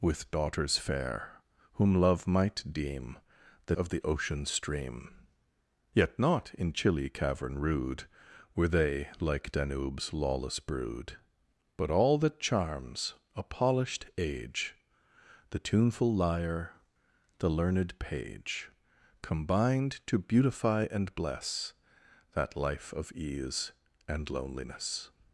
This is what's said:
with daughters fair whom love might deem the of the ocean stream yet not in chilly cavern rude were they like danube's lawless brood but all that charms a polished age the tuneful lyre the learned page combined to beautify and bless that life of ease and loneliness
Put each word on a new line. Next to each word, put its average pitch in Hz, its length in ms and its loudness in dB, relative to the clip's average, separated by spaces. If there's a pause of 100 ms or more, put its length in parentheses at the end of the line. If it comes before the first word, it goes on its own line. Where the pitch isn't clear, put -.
with 82 300 0
daughters 76 480 0
fair 64 640 -4 (300)
whom 98 280 6
love 90 240 6
might 95 480 0
deem 69 460 -6 (480)
the 85 80 4
of 87 180 2
the - 140 -2
ocean 73 420 0
stream 65 800 -6 (680)
yet - 260 4
not 147 360 2
in 85 180 0
chilly 73 400 2
cavern 69 480 -2
rude 67 480 0 (480)
were 85 120 4
they 73 520 2
like 76 320 -2
danube's 69 600 -2
lawless 65 480 -2
brood 60 600 -6 (580)
but 78 140 0
all 123 260 6
that 151 220 0
charms 76 760 -2 (220)
a 101 80 -6
polished 127 640 0 (100)
age 67 580 -4 (760)
the - 80 -4
tuneful 117 560 4
lyre 85 580 0 (640)
the 90 120 2
learned 87 500 2
page - 720 -8 (500)
combined 113 840 2
to 120 100 2
beautify 113 720 4
and 98 240 0
bless - 600 -6 (560)
that 73 260 -2
life 71 340 -2
of - 200 -6
ease 69 600 -6 (360)
and 76 240 -4
loneliness 65 800 -8 (220)